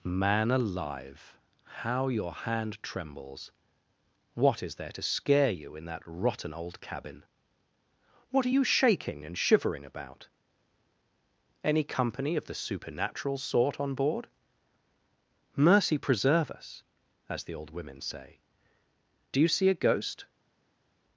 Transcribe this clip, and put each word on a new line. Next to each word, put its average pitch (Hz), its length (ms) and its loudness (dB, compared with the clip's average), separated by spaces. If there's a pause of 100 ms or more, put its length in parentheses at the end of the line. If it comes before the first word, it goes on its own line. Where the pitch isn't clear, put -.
Man 101 460 2
alive, 80 880 -4 (260)
how 127 440 -4
your 101 260 -2
hand 110 480 -4
trembles! 71 680 -10 (840)
What 127 300 4
is 82 120 -8
there 78 180 -8
to - 80 -8
scare 139 500 2
you 73 240 -8
in 78 100 -10
that 85 220 -8
rotten 85 480 -2
old 85 260 -8
cabin? 73 420 -10 (1080)
What 262 160 4
are 254 80 2
you 269 100 6
shaking 101 600 2
and 82 120 -6
shivering 85 460 2
about? 69 460 -12 (1400)
Any 151 180 2
company 135 540 0
of - 80 -4
the - 100 -8
supernatural 95 840 -4
sort 127 440 0
on 139 120 -2
board? 151 360 -2 (1300)
Mercy 165 400 6
preserve 139 520 2
us! - 340 -16 (460)
(as 82 140 -4
the 82 120 -8
old 76 160 -8
women 76 280 -8
say) 67 400 -12 (920)
do 131 80 4
you 165 80 6
see - 180 2
a 190 80 4
ghost?" - 500 0 (920)